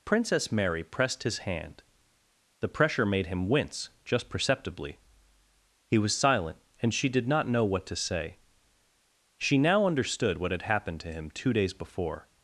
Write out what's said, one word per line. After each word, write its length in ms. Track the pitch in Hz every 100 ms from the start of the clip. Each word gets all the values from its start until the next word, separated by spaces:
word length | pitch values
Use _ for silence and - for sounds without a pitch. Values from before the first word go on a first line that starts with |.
Princess 460 | - 214 226 165 -
Mary 320 | 107 95 82
pressed 400 | 82 - 127 -
his 160 | 123 -
hand. 440 | - 85 78 - _ _ _ _ _ _ _ _
The 80 | 110
pressure 380 | - 156 -
made 220 | 104 98 90
him 220 | 90 92
wince 400 | 143 80 - - _
just 260 | - 123 -
perceptibly. 720 | 95 - 135 92 80 71 - _ _ _ _ _ _ _ _ _
He 100 | 113
was 180 | 104
silent, 420 | - 139 120 80 - _ _
and 120 | 117
she 160 | - 139
did 180 | 127 120
not 200 | 151 123
know 160 | 120
what 220 | 107 95 -
to 80 | 87
say. 420 | - 87 82 - _ _ _ _ _ _ _ _ _ _
She 200 | - 139
now 280 | 151 202 196
understood 520 | 147 113 - 113 80
what 140 | 90
had 120 | 90
happened 360 | - 107 - 82
to 100 | 85
him 180 | 80 78
two 240 | - 131
days 200 | 113 95
before. 560 | - 85 - 82 76 - _